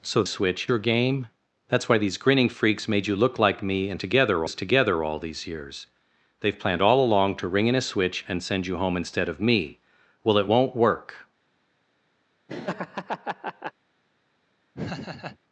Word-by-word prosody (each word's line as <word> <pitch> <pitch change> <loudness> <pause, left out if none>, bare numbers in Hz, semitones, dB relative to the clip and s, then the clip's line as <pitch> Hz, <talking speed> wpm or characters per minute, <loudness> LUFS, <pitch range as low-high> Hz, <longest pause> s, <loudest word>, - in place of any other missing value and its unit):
"So - - +1
switch 90 +2 -2
your 120 -2 +2
game! 120 +4 +1 0.4
That's 125 0 0
why 120 - +6
these 100 -4 -2
grinning 130 0 +4
freaks 110 -2 0
made 100 -2 0
you 105 - 0
look 125 +5 +1
like 105 -3 +3
me 95 0 -2
and 95 - -7
together 100 -4 +2
us 80 - -5
together 80 - +2
all 75 0 -4
these 80 +1 -9
years 70 -5 -11 0.5
they've - - -1
planned - - -1
all 130 +2 +6
along 100 -5 +3
to - - -6
ring 100 +3 +1
in 120 - +3
a 130 - +2
switch 90 -7 -2
and 90 -3 -4
send 95 -1 -3
you 90 -2 -4
home 95 -1 -1
instead 85 +1 -3
of 85 +2 -8
me! 115 -2 +1 0.4
Well, 110 -2 +4
it 100 -2 +2
won't 125 +5 +2
work!" 120 +1 0
100 Hz, 160 wpm, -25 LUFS, 90-120 Hz, 0.5 s, why